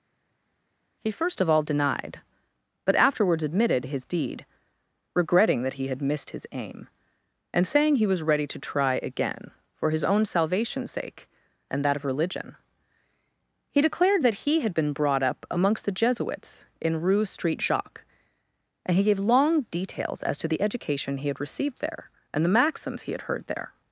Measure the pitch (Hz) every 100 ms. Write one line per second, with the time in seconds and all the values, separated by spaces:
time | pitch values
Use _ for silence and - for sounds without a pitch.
0 | _ _ _ _ _ _ _ _ _ _
1 | 220 - 349 - 165 156 151 147 143 -
2 | - - _ _ _ _ _ _ - -
3 | 262 - 190 165 151 175 226 131 127 139
4 | - 175 131 - - _ _ _ _ _
5 | _ 175 165 175 208 131 127 135 135 135
6 | 139 151 - - - 135 110 - - _
7 | _ _ _ _ _ - 180 285 302 277
8 | 208 185 156 151 147 139 - 143 135 127
9 | - - 123 - - _ _ _ 156 156
10 | - 208 220 175 160 185 226 - 123 -
11 | - - - _ _ _ _ 139 143 139
12 | 139 135 170 - - - _ _ _ _
13 | _ _ _ _ _ _ _ 285 294 -
14 | 370 403 254 208 285 320 233 165 151 143
15 | 147 139 131 - - 170 190 214 - 190
16 | 233 247 127 - - - - _ 165 160
17 | 175 202 208 - 165 160 - 143 - -
18 | _ _ _ _ _ _ _ _ - 180
19 | 202 196 202 247 302 330 247 175 190 -
20 | - - - 147 156 160 208 233 - 143
21 | - 139 143 135 147 - 277 - - -
22 | - _ _ 156 170 214 302 - - -
23 | - 82 - - - - - _ _